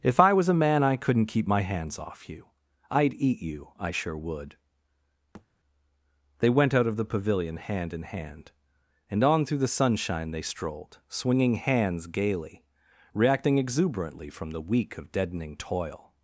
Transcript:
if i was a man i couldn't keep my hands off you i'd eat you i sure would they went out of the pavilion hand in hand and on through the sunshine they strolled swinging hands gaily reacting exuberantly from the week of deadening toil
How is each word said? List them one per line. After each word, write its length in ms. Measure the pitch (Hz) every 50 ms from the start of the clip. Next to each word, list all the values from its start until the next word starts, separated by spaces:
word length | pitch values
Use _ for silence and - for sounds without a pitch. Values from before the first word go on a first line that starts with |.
| -
if 160 | 131 123 -
i 140 | 180 190 202
was 160 | 190 175 175
a 40 | 180
man 300 | 165 156 151 151 147 139
i 120 | 135 135
couldn't 300 | 127 - - 123 117 110
keep 200 | 110 - 113 95
my 140 | 92 101 101
hands 380 | 92 90 101 87 80 78 - -
off 280 | 76 78 - - -
you 200 | - 80 - - _ _ _ _ _ _ _ _ _
i'd 240 | - 139 151 139 135
eat 260 | - 143 131 120 -
you 320 | 87 80 76 73 73 - _
i 140 | - 101 85
sure 260 | 85 - - 87 80
would 380 | 78 78 82 80 73 73 73 - _ _ _ _ _ _ _ _ _ _ _ _ _ _ _ _ - _ _ _ _ _ _ _ _ _ _ _ _ _ _ _ _ _ _ _ _
they 100 | - 120
went 240 | 123 139 143 131 135
out 140 | 127 120
of 100 | 117 107
the 80 | 110 110
pavilion 520 | - - 101 98 107 104 92 87 80 80
hand 360 | 82 - - 104 95 85 82 85
in 100 | 82 85
hand 480 | - - 95 76 73 73 80 - - _ _ _ _ _ _ _ _ _ _ _ _
and 140 | 101 104 123
on 220 | 143 160 160 151
through 140 | - 151 139
the 80 | 135
sunshine 640 | 127 - - 135 123 113 101 - - 90 80 82 80
they 120 | 80 80 78
strolled 560 | - - - 92 80 76 78 - _ - _ _
swinging 480 | _ - - - 127 127 131 131 123 117
hands 520 | 95 - 135 135 120 107 95 87 85 82
gaily 580 | 85 80 95 101 104 98 87 78 73 - - _ _ _ _ _ _ _ _ _ _
reacting 460 | _ 104 113 127 135 131 - 147 139 139
exuberantly 720 | 131 127 120 147 185 180 127 95 85 78 69 - 76 73
from 200 | - - 82 80
the 120 | 80 80
week 340 | 78 82 113 123 104 - -
of 160 | - 73 -
deadening 440 | - 98 95 85 90 85 82 78 78
toil 540 | - - - 92 90 85 76 - - - _ _ _